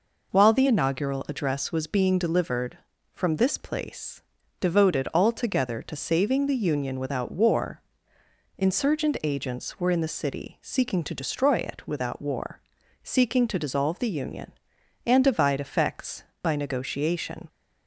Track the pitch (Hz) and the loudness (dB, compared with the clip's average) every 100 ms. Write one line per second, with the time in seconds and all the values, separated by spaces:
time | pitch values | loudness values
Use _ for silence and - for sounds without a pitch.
0 | _ _ _ 196 214 226 269 202 135 135 | _ _ _ 6 6 6 4 4 2 0
1 | 139 139 - 139 139 139 - 165 156 202 | -2 -2 -4 -4 -2 -2 -2 -2 0 2
2 | 190 185 170 175 - 123 123 - _ _ | 4 2 2 2 2 -2 -2 -8 _ _
3 | _ - 175 156 262 - - 95 - - | _ -4 -2 2 0 0 -6 -6 -6 -12
4 | - - _ _ _ _ 180 185 196 - | -16 -18 _ _ _ _ 2 4 4 2
5 | 135 170 208 226 220 180 127 117 - - | 0 2 2 2 -2 0 -2 -4 -8 -12
6 | - 165 208 269 285 262 190 147 135 131 | -2 0 2 0 0 0 2 0 -2 -4
7 | 131 135 123 160 220 127 - - _ _ | -4 -4 -4 0 2 2 -2 -8 _ _
8 | _ _ _ _ _ - 190 - 277 302 | _ _ _ _ _ 0 0 2 0 2
9 | 302 277 151 139 135 123 - - 180 175 | 0 0 -2 -2 -4 -6 -10 -4 0 0
10 | 160 - - - - - - - 240 180 | 0 -2 -4 -4 -12 -16 -6 -2 0 0
11 | 156 - - - 277 226 - - - 147 | -2 -8 -8 0 2 2 -2 -10 -8 -4
12 | 123 - 147 131 - - _ _ _ _ | -4 -4 -4 -4 -6 -12 _ _ _ _
13 | - - 240 254 240 160 143 143 143 180 | -2 0 2 2 0 0 -2 0 -2 -2
14 | 240 160 127 - - _ _ _ _ _ | -4 -4 -6 -8 -12 _ _ _ _ _
15 | - 262 262 214 143 139 139 - 139 - | 2 4 4 4 2 0 -2 0 0 -2
16 | - - _ _ 160 151 143 127 123 139 | -14 -14 _ _ -2 0 -2 -4 -4 -2
17 | 151 170 - - - _ _ _ | -2 -2 -6 -10 -14 _ _ _